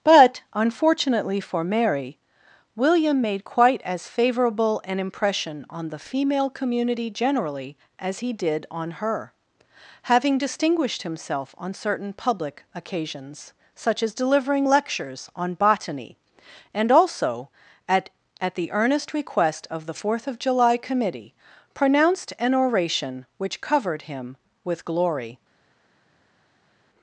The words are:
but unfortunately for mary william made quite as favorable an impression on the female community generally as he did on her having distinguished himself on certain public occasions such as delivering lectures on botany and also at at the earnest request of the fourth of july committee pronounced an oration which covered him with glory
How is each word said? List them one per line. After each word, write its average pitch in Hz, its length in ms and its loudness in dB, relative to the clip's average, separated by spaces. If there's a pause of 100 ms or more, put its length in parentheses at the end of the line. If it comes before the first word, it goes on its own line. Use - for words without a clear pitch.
but 285 380 8 (120)
unfortunately 226 840 0
for 175 240 -4
mary 175 540 -2 (580)
william 302 460 2
made 208 240 -2
quite 247 380 4
as 180 260 -6
favorable 226 800 0
an 190 120 -4
impression 190 720 -4
on 165 200 -8
the 151 100 -10
female 277 500 -2
community 240 600 -2
generally 170 680 -2 (220)
as 190 200 -6
he 247 140 -4
did 160 380 -2
on 165 220 -6
her 180 400 -6 (720)
having 262 340 4
distinguished 311 640 0
himself 160 560 -6
on 185 160 -8
certain 202 400 -4
public 175 500 -4 (120)
occasions 151 800 -10 (200)
such 226 300 -2
as 220 100 -4
delivering 277 540 0
lectures 269 680 0
on 180 200 -4
botany 170 640 0 (560)
and 214 180 0
also 143 580 2 (380)
at 190 220 0 (320)
at 185 140 -4
the 170 180 -4
earnest 254 400 0
request 202 560 0
of 156 160 -6
the 160 80 -8
fourth 220 340 -4
of 240 100 -8
july 247 380 2
committee 208 580 -4 (400)
pronounced 294 640 2
an 247 160 0
oration 170 720 0 (120)
which 190 240 -6
covered 196 400 0
him 131 340 -10 (300)
with 175 180 -4
glory 160 560 -2 (1600)